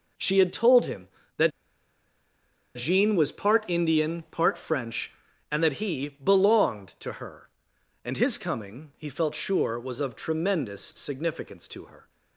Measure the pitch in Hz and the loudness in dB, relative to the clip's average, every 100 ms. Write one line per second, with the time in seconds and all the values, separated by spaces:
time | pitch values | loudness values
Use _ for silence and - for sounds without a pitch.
0 | _ _ - 196 180 - 233 254 156 101 | _ _ 2 4 4 4 6 6 4 -8
1 | 92 _ _ - 160 _ _ _ _ _ | -12 _ _ 0 0 _ _ _ _ _
2 | _ _ _ _ _ _ _ - - 185 | _ _ _ _ _ _ _ -4 0 2
3 | 214 202 139 - 208 220 220 170 165 156 | 4 2 0 0 2 2 2 0 2 2
4 | 151 170 - - 175 - - 143 117 - | 0 -4 -8 0 0 0 -4 -2 -2 -6
5 | - _ _ _ _ 151 160 135 214 135 | -8 _ _ _ _ 0 0 0 -4 -2
6 | 143 _ 139 196 196 226 156 107 95 - | -6 _ 2 4 4 4 2 -2 -14 -10
7 | 131 110 110 76 - _ _ _ _ _ | -10 -8 -10 -12 -20 _ _ _ _ _
8 | 120 120 254 - 185 127 101 113 156 _ | -8 0 2 2 0 -6 -6 -12 -16 _
9 | 151 - 160 - - 190 123 117 127 123 | -12 -2 -2 -2 -2 0 0 -2 -6 -4
10 | 139 117 - 160 180 185 110 101 - - | -6 -4 -4 -2 0 -2 -2 -4 -6 -4
11 | - 135 165 151 - 95 - 98 78 73 | -6 -4 -4 -6 -10 -10 -10 -10 -12 -20
12 | _ _ _ | _ _ _